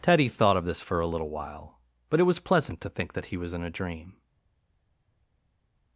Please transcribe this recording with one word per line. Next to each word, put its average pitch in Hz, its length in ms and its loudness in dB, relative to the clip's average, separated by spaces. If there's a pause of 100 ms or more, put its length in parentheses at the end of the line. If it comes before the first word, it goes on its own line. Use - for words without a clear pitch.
Teddy 156 280 4
thought 101 280 4
of 90 80 2
this 85 180 -4
for 87 200 -2
a 82 60 2
little 80 220 -2
while, 76 520 -12 (280)
but 160 120 2
it - 20 6
was 180 160 2
pleasant 156 420 0
to 101 80 -6
think - 260 -6
that 87 120 -6
he 95 100 -6
was 87 160 -6
in 85 120 -4
a 85 40 -4
dream. 85 520 -8 (1700)